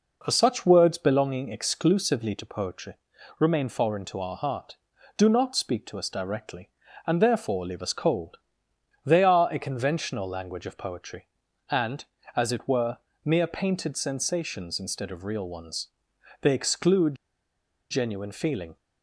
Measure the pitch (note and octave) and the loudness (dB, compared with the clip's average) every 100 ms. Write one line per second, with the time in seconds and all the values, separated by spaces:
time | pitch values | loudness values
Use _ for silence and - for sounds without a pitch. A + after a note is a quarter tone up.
0 | _ _ - - B3+ - F3 F3 E3+ E3 | _ _ -2 4 4 4 6 8 6 4
1 | C#3+ C3+ C#3 C3 C3 G#2 - - D#3 G3 | 2 4 2 -2 -8 -6 -4 2 2 2
2 | - C3 A2 G2 - - F#2+ - - - | 2 -2 -2 -6 -8 -6 -6 -6 -14 -16
3 | _ _ - - D#3+ D#3+ C3 - A2+ G#2 | _ _ -20 0 2 2 -2 -2 -2 -2
4 | F#2+ F#2+ F#2 F#2 C#3+ A2 - - _ _ | -6 -6 -6 -4 -4 -6 -10 -20 _ _
5 | - - G#3+ A#3 B3+ - - A2+ - G2+ | -18 4 6 6 2 -2 -4 -6 -4 -10
6 | - G2 F#2 G#2+ - F2+ - _ _ - | -6 -6 -4 -6 -8 -14 -16 _ _ -10
7 | - E3+ A3+ A#3 - F#2+ F2+ F2+ F#2 - | -2 2 4 2 -2 -4 -4 -6 -6 -2
8 | E3+ A2 E2 - _ _ _ _ _ _ | 0 0 -6 -16 _ _ _ _ _ _
9 | C3+ E3 F#3+ F3 E3+ D3+ - C3 C3+ E3 | 4 6 8 6 4 0 -4 -2 0 0
10 | - A#2+ F#2+ F#2 F#2 F2+ F#2+ - F#2+ F2+ | -4 -6 -4 -6 -6 -8 -8 -8 -8 -8
11 | - - _ _ _ _ _ C#3 A#2 C#3 | -12 -16 _ _ _ _ _ -2 -2 -6
12 | - _ - - A#2 A#2+ - B2 A#2 A#2 | -12 _ -6 -2 0 -2 0 0 0 -4
13 | _ _ D3+ E3 E3 - F#3+ F#3 D#3 - | _ _ 0 2 0 -2 -2 -2 -4 -4
14 | C#3+ C3+ - F3 E3 G#2 F2 - F#2+ - | -6 -4 -2 -4 -4 -8 -8 -6 -6 -6
15 | G2 F2 F#2+ G#2+ F2+ F2 E2 - - _ | -8 -6 -4 -4 -6 -10 -10 -10 -10 _
16 | _ _ _ - C#3+ C3 - - F3 F#3+ | _ _ _ 0 0 2 -2 0 2 4
17 | D#3+ C#3 _ _ _ _ _ _ _ C3+ | 2 -2 _ _ _ _ _ _ _ -4
18 | A#2+ G2 G#2 - D#3+ A#2+ E2 - _ _ | -2 -4 -8 -4 -2 -2 -8 -14 _ _